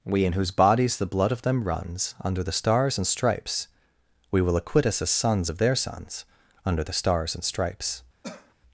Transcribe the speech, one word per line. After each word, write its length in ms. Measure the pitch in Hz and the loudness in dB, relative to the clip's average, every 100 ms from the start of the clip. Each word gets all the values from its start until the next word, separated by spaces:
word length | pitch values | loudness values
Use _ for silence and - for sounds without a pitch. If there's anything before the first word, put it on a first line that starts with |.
We 220 | - 98 | 0 2
in 80 | 92 | 2
whose 180 | 87 90 | 2 0
bodies 460 | - 95 113 127 - | 4 6 6 2 0
the 80 | |
blood 260 | 92 95 98 | -2 0 0
of 120 | 120 | 0
them 200 | 127 131 | -2 -2
runs, 520 | 98 80 85 90 - - | -2 -4 -6 -6 -8 -6
Under 220 | 95 92 | -4 -2
the 80 | 92 | -4
stars 460 | - - 113 135 113 | -2 2 2 2 -2
and 80 | |
stripes, 640 | 92 - 123 - - - - _ _ _ _ _ _ | -2 0 0 0 -6 -8 -8 _ _ _ _ _ _
We 100 | 95 | 2
will 140 | 90 85 | 4 2
acquit 300 | - 151 117 | 4 2 2
us 160 | - | -2
as 80 | 85 | -2
sons 400 | - 113 104 82 | 0 0 0 -2
of 100 | 82 | 0
their 180 | 113 131 | 0 0
sons, 480 | - - 87 - - _ _ _ | -4 -10 -14 -16 -18 _ _ _
Under 200 | 98 82 | -2 -2
the 100 | 78 | -2
stars 400 | - - 85 80 | -2 0 0 -2
and 100 | - | -6
stripes. 600 | - - 90 - - - - _ - - _ _ _ | -6 -4 -4 -4 -8 -8 -16 _ -16 -16 _ _ _